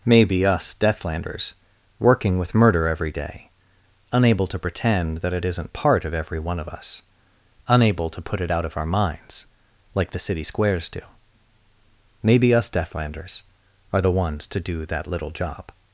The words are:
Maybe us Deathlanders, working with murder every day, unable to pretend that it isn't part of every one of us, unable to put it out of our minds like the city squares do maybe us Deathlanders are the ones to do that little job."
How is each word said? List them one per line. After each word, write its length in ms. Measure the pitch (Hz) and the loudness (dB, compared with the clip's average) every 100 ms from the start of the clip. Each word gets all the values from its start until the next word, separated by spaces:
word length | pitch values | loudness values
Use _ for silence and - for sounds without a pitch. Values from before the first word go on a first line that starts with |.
Maybe 400 | 117 117 104 92 95 | 8 6 6 4 2
us 260 | 90 - | 0 -4
Deathlanders, 800 | - 107 104 85 80 - - - - _ _ _ _ | 0 0 0 -4 -6 -6 -8 -8 -10 _ _ _ _
working 400 | 117 131 104 92 | 4 4 2 0
with 160 | 87 | 0
murder 320 | 113 113 85 80 | 4 6 4 0
every 240 | 80 80 | -2 -4
day, 400 | 76 71 - - _ _ _ _ _ _ | -6 -10 -12 -20 _ _ _ _ _ _
unable 360 | 123 120 101 92 | 2 4 2 0
to 100 | 92 | -4
pretend 640 | 90 - 120 98 82 80 | -6 -4 0 0 0 -2
that 140 | 90 | -2
it 120 | 90 | -2
isn't 280 | 90 85 78 | -2 -4 -8
part 320 | - 147 101 | -2 2 2
of 80 | 80 | 0
every 260 | 80 80 80 | -6 -4 -6
one 200 | 82 87 | -4 -4
of 80 | 73 | -6
us, 360 | - - - _ _ _ _ _ _ - | -10 -10 -10 _ _ _ _ _ _ 2
unable 420 | 123 113 87 82 | 4 4 2 -4
to 120 | - | -6
put 200 | - 95 | -8 -6
it 80 | 90 | -2
out 160 | 85 | -2
of 100 | 82 | -2
our 100 | - | -6
minds 600 | 80 95 92 78 - - - _ _ _ _ | -2 0 -2 -4 -12 -12 -12 _ _ _ _
like 160 | 98 90 | -4 -4
the 100 | 92 | -4
city 240 | - 85 | -4 -4
squares 460 | 78 - 104 90 - | -4 0 0 0 -4
do 140 | - - _ _ _ _ _ _ _ _ _ _ _ | -10 -16 _ _ _ _ _ _ _ _ _ _ _
maybe 300 | 107 123 123 | 4 6 6
us 160 | 117 - | 4 2
Deathlanders 720 | 87 80 78 76 80 82 - _ _ _ _ _ | -4 -4 -8 -8 -10 -12 -14 _ _ _ _ _
are 80 | 98 | 0
the 120 | 92 | 2
ones 340 | 90 85 76 - | 2 0 -4 -6
to 140 | 95 | -6
do 260 | 85 82 78 | -4 -6 -6
that 220 | 78 - | -6 -4
little 240 | 85 76 | -6 -6
job." 380 | 78 85 71 - _ _ | -6 -8 -8 -18 _ _